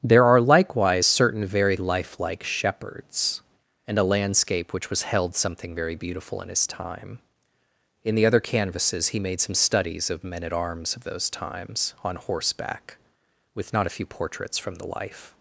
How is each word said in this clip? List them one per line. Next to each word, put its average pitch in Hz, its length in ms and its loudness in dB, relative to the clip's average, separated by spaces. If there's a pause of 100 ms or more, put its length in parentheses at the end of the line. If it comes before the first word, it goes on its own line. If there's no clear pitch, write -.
There 117 220 8
are 123 160 10
likewise 120 640 6
certain 113 420 2
very 98 300 2
lifelike 90 680 -4
shepherds, - 960 -4 (440)
and 107 140 0
a 98 60 6
landscape 98 680 0
which 92 160 -6
was 92 120 -2
held 90 340 0
something 85 400 -4
very 82 220 -4
beautiful 87 440 -8
in 92 60 -12
his 90 200 -2
time. 90 520 -12 (880)
In 110 100 0
the 110 100 6
other 113 140 6
canvases 92 680 -2
he 110 100 -2
made 92 220 -4
some - 160 -2
studies 87 560 0
of 82 120 -6
men 87 200 -8
at 85 100 -4
arms 85 420 -4
of - 80 -14
those - 280 -6
times, - 720 -6
on 90 140 -4
horseback, - 800 -6 (580)
with - 180 -6
not 104 140 2
a - 80 -8
few 101 100 -6
portraits - 540 -8
from 95 160 -8
the - 120 -10
life. - 540 -10